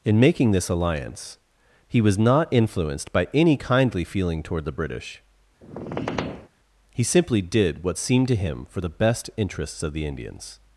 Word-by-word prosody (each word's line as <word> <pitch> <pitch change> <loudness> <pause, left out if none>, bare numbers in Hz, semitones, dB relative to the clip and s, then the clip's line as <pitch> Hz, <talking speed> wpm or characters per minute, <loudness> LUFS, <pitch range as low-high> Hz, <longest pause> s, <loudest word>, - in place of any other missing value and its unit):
In 110 -1 +3
making 135 -1 +6
this 90 -3 +1
alliance 85 -6 -4 0.5
he 120 - +2
was 105 -3 +3
not 130 +9 +4
influenced 90 - 0
by 90 - +1
any 155 0 +5
kindly 125 -9 +1
feeling 85 -4 -4
toward 80 -3 -5
the 80 -4 -8
British. - - -8 1.7
He - - -2
simply 120 - +3
did 90 -4 0
what 90 -2 -3
seemed 130 0 +2
to 125 - +2
him 75 - -5
for - - -8
the 90 -2 -5
best 110 +8 -1
interests 100 -5 -5
of 75 -2 -5
the 80 -1 -5
Indians. 70 -5 -11
95 Hz, 160 wpm, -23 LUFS, 85-120 Hz, 1.7 s, making